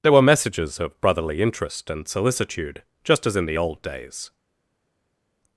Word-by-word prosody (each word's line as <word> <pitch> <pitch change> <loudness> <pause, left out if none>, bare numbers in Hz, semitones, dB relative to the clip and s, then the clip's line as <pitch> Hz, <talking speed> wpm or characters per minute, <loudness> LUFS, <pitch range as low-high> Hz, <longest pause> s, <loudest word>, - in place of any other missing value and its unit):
There 155 - +6
were 140 -1 +10
messages 125 - +3
of - - -6
brotherly 80 +2 0
interest 115 0 -4
and 75 -1 -9
solicitude 125 0 -3 0.2
just - - +3
as 110 - -1
in 95 -3 0
the 80 0 -2
old 85 -2 -3
days. - - -10
95 Hz, 150 wpm, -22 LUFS, 80-125 Hz, 0.2 s, were